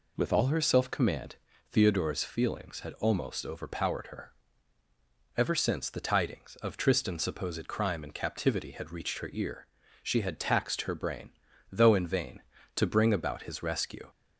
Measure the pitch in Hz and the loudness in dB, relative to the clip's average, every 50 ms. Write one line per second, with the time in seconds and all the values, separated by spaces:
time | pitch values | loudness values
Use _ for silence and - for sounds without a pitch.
0 | _ _ _ - 87 - 92 90 123 135 151 160 156 - - 127 127 - - - | _ _ _ -2 0 4 4 4 4 4 2 0 2 4 4 4 4 2 0 2
1 | 131 101 82 65 55 - - _ _ _ _ _ _ _ - 110 107 107 98 98 | 2 2 2 0 -6 -10 -14 _ _ _ _ _ _ _ 4 6 6 6 6 4
2 | 80 78 73 - - - - 117 123 107 76 - - - - - - 82 - - | 0 0 -2 -4 -6 -6 -2 0 0 0 0 -4 -8 -14 -14 -10 -10 -10 -6 0
3 | 101 113 107 87 69 67 - - - 71 78 - 78 76 - - 98 92 82 67 | 2 2 2 2 0 -4 -8 -6 -6 -6 -6 -6 -8 -8 -4 -2 0 0 0 -2
4 | - - - - - - _ _ _ _ _ _ _ _ _ _ _ _ _ _ | -6 -10 -12 -14 -14 -16 _ _ _ _ _ _ _ _ _ _ _ _ _ _
5 | _ _ _ _ _ _ _ - 123 139 170 - - - 95 78 - - - 107 | _ _ _ _ _ _ _ 0 0 0 0 0 0 0 0 -2 -4 -8 -8 -8
6 | - - 104 98 90 - - - _ - - - - 98 - - - 135 131 - | -2 0 2 2 2 0 -6 -14 _ -20 -14 -8 -8 -8 -6 0 2 2 2 2
7 | - 101 87 82 - 95 - - 95 90 82 82 80 - - - 104 98 87 78 | 0 -2 -4 -4 -4 -6 -4 -4 -6 -4 -4 -6 -8 -8 -4 -2 0 0 -2 -4
8 | 76 73 - - - 82 - - - - 113 95 80 69 - - - 76 87 85 | -6 -10 -8 -4 -6 -4 -4 0 0 0 0 0 -6 -6 -10 -10 -10 -8 -8 -6
9 | - - - - - 80 - 104 98 - - - - _ _ _ _ _ - _ | -6 -6 -6 -6 -8 -6 -4 -4 -4 -4 -4 -8 -14 _ _ _ _ _ -20 _
10 | _ - - 117 101 95 80 - - - 120 104 - - - - - - 87 80 | _ 0 0 0 0 0 -6 -4 0 2 2 2 2 -2 -8 -6 -4 -4 -4 -2
11 | - 85 71 60 - - _ _ _ _ _ _ _ - 98 98 117 113 107 95 | -2 -4 -4 -6 -10 -16 _ _ _ _ _ _ _ -10 2 6 8 8 8 6
12 | 90 82 92 90 82 64 - - - _ _ - - _ _ - 107 87 - 107 | 2 0 -2 -2 -2 -4 -12 -16 -20 _ _ -20 -20 _ _ 0 0 4 4 4
13 | 110 113 107 90 78 76 58 - - - 80 - - 82 82 - - - - - | 6 6 4 2 0 -2 -4 -4 -8 -10 -10 -4 -4 -2 -2 -2 -4 -6 -8 -14
14 | - - _ _ _ _ _ | -14 -16 _ _ _ _ _